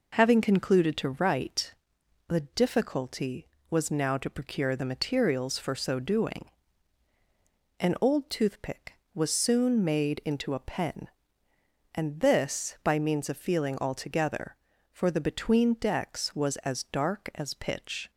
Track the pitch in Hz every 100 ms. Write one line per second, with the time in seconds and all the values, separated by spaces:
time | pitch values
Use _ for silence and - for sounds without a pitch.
0 | _ - 226 233 214 190 - 185 165 -
1 | 139 131 185 135 - - - _ _ _
2 | _ _ _ 170 143 - 247 233 - 139
3 | 127 - 135 123 - _ _ 165 151 147
4 | 135 135 139 - 139 - 135 127 131 131
5 | - 262 220 127 127 - - 131 - 131
6 | 131 214 180 - - _ _ _ _ _
7 | _ _ _ _ _ _ _ _ 180 -
8 | 247 294 - - 208 - - - - _
9 | _ 160 156 - - 240 247 240 170 151
10 | 147 147 - 143 - 135 - - 160 -
11 | - _ _ _ _ _ _ _ _ -
12 | 156 151 269 196 135 - - - 160 156
13 | 151 151 143 139 - 170 143 135 135 139
14 | 143 160 151 - - - _ _ _ -
15 | 180 160 147 - - 226 233 226 214 147
16 | - - - - 143 131 139 131 - 139
17 | 151 208 - - 143 - - - - -
18 | -